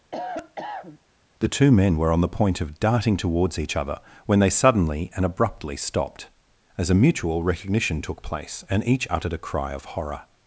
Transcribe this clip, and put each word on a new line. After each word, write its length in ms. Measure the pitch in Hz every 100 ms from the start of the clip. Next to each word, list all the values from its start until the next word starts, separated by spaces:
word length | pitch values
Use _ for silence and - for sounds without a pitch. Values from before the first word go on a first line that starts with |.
| _ 349 719 359 - - - - 175 151 _ _ _ _
The 80 | 110
two 220 | - 139
men 260 | 110 98 80
were 140 | 80
on 80 | 82
the 80 | 85
point 320 | - 101 87
of 200 | 73 76
darting 360 | 107 120 113 92
towards 420 | 87 82 90 -
each 180 | 76 -
other 240 | 71 73 - - -
when 140 | 101
they 100 | 98
suddenly 640 | - 131 113 80 76 87 -
and 80 |
abruptly 520 | 92 87 113 - 76 69
stopped, 520 | - 95 71 - - _ _ _ _ -
as 140 | 87
a 40 |
mutual 500 | 92 143 165 85 82
recognition 580 | 85 82 98 107 - 78
took 200 | - 82
place, 420 | - 76 76 - -
and 140 | 98 117
each 220 | 131 -
uttered 240 | 82 90
a 40 | 82
cry 340 | - 80 69
of 120 | 69
horror. 380 | - - 76 71 - _